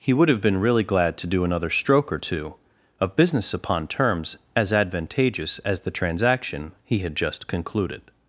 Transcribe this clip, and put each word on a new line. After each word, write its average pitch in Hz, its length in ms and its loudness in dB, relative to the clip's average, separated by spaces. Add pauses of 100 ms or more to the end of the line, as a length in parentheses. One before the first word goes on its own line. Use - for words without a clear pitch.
He 131 100 2
would 160 160 4
have 117 120 2
been 101 160 2
really 113 260 4
glad 87 340 2
to - 100 -8
do 90 160 2
another 87 260 0
stroke 139 420 2
or 80 60 -2
two 76 380 -6 (480)
of 98 160 0
business 156 340 2
upon 85 340 -2
terms 95 520 -2 (180)
as 104 160 2
advantageous 95 880 0
as 98 220 -4
the 87 100 -4
transaction 87 800 -2 (140)
he 107 140 0
had 82 160 -4
just - 320 -4
concluded. 90 540 -4 (260)